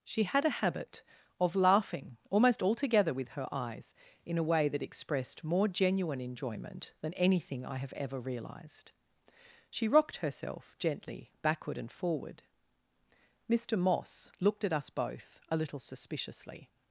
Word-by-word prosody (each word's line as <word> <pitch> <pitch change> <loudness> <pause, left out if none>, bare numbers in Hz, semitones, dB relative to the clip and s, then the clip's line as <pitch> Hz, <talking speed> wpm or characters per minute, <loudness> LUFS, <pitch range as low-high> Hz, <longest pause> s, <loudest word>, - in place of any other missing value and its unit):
She 220 - 0
had 275 - +2
a 310 - +2
habit - - -2 0.4
of 180 0 +2
laughing 185 - +4
almost 235 +4 +6
altogether 215 - +4
with 130 -1 -5
her 135 +1 -5
eyes 120 -5 -6 0.3
in 170 0 -2
a 165 - +2
way 160 -2 +4
that 145 0 -2
expressed 135 +1 -4
more 180 +6 +3
genuine 185 -7 +1
enjoyment 125 -2 -6
than 155 +1 -4
anything 180 -8 +2
I 130 - -5
have 135 0 -6
ever 135 -1 -5
realized. 130 +5 -9 0.8
She 225 - -1
rocked 305 +6 +6
herself - - -6
gently - - -4
backward - - 0
and - - -7
forward. - - -4 1.0
Mister 230 -1 +2
Moss 180 -1 0
looked 205 +3 +2
at 195 -5 +1
us 145 -3 -1
both - - -5
a 160 - +2
little 155 -3 -3
suspiciously. 125 - -6
170 Hz, 145 wpm, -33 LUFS, 135-200 Hz, 1.0 s, almost